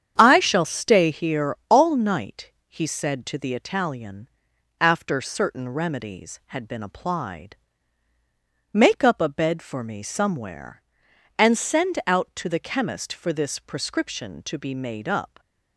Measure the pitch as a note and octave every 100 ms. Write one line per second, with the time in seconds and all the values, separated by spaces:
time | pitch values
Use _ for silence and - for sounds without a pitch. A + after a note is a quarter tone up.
0 | _ - A3+ E4 - F#3+ D#3+ - - G#3
1 | D#3+ D3 E3 D3+ C#3+ - _ A#3+ E4 C#4
2 | G#3 F3 G2+ - - _ _ - D#3+ -
3 | D3+ C3+ - D3 C3+ B2 - G3 F3 B2+
4 | A2 G2 A2 _ _ _ _ _ E3 E3
5 | - C#3 - - G3 - B2+ C3 E3+ C3+
6 | G#2+ F2+ E2+ - _ C3+ A2 A#2+ G2+ -
7 | F3+ F3 A#2 E2+ G2 - _ _ _ _
8 | _ _ _ _ _ _ _ G3+ C#4+ A4
9 | B3+ - D#3 C#3+ D#3+ E3 - C3+ A2+ G#2
10 | G#2 - G3+ D#3 G#2 D2+ B1 - _ _
11 | _ _ _ - A3 A#3 - D#4 F#4 E4+
12 | - F#3 - - F3+ E3 - C4+ G3+ F2+
13 | - - F3 D3+ C#3+ - - D3 - -
14 | D#4 - G#2+ D#2+ - D3 C#3 C3 B2+ G#2+
15 | A2 F#3+ - _ _ _ _